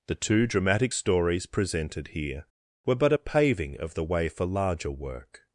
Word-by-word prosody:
The -, -, -3 dB
two 110 Hz, +2 st, +3 dB
dramatic 105 Hz, +3 st, +2 dB
stories 85 Hz, 0 st, +1 dB
presented 85 Hz, -6 st, -3 dB
here 75 Hz, 0 st, -7 dB, 0.4 s
were 130 Hz, -, +3 dB
but 145 Hz, +4 st, +4 dB
a -, -, +7 dB
paving 130 Hz, -, +1 dB
of 80 Hz, 0 st, -8 dB
the 80 Hz, -, -3 dB
way 85 Hz, 0 st, 0 dB
for 90 Hz, +3 st, -4 dB
larger 95 Hz, -5 st, -2 dB
work. 65 Hz, -1 st, -12 dB
90 Hz, 175 wpm, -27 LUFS, 80-105 Hz, 0.4 s, a